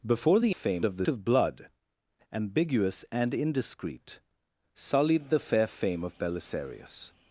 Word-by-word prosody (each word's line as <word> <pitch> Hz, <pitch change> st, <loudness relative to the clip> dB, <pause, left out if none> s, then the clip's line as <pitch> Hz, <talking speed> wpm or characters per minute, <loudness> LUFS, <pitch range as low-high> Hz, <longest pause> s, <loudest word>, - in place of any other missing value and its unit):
Before 120 Hz, -, +4 dB
the 225 Hz, -5 st, +2 dB
fame 95 Hz, -, -1 dB
of 95 Hz, -4 st, -2 dB
the 95 Hz, -, -1 dB
of 110 Hz, -7 st, -1 dB
blood, 125 Hz, +4 st, +1 dB, 0.6 s
ambiguous 105 Hz, -, 0 dB
and 120 Hz, +1 st, -1 dB
indiscreet, 145 Hz, -5 st, -4 dB, 0.5 s
sullied 145 Hz, +1 st, +2 dB
the 155 Hz, -, +4 dB
fair 110 Hz, -4 st, +2 dB
fame 90 Hz, -5 st, -3 dB
of 90 Hz, -, -8 dB
Belisarius. 85 Hz, -1 st, -6 dB
120 Hz, 130 wpm, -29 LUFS, 95-150 Hz, 0.6 s, Before